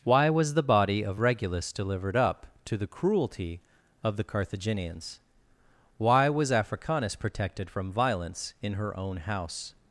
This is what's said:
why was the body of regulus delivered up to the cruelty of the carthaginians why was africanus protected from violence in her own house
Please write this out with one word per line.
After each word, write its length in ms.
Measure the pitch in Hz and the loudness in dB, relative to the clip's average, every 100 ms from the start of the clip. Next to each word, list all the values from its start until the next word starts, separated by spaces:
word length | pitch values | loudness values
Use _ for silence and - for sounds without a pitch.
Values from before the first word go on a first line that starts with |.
why 280 | 120 131 151 | 6 6 6
was 240 | 160 151 | 4 2
the 80 | 147 | 2
body 400 | 135 104 101 104 | 4 6 6 2
of 180 | 101 98 | 0 2
regulus 540 | 120 117 98 87 - | 2 2 -2 -2 -4
delivered 420 | - 95 95 98 | -6 -4 -2 0
up 320 | 110 113 - - _ | 2 2 0 -12 _
to 120 | - 104 | -6 -4
the 100 | 101 | -4
cruelty 760 | - 180 214 127 - 85 85 _ _ _ _ | -2 0 2 0 -4 -8 -8 _ _ _ _
of 140 | 113 | -4
the 80 | 104 | -2
carthaginians 960 | 104 107 95 95 101 104 87 85 - - _ _ _ _ _ _ _ _ | -4 -4 -4 -4 -2 -2 -4 -8 -14 -18 _ _ _ _ _ _ _ _
why 320 | 113 127 143 | 4 4 4
was 240 | 147 139 | 2 2
africanus 640 | 117 107 104 - 160 107 - | 2 0 -6 -4 -2 -2 -4
protected 520 | 107 - 98 - 92 | -6 -4 -4 -4 -6
from 280 | 101 95 | -6 -4
violence 580 | 104 127 95 85 - - _ | 0 0 0 -4 -8 -12 _
in 140 | 104 | -6
her 200 | 98 104 | -4 -4
own 220 | 92 95 92 | -6 -6 -6
house 560 | 92 101 85 - - _ _ | -4 -4 -6 -10 -14 _ _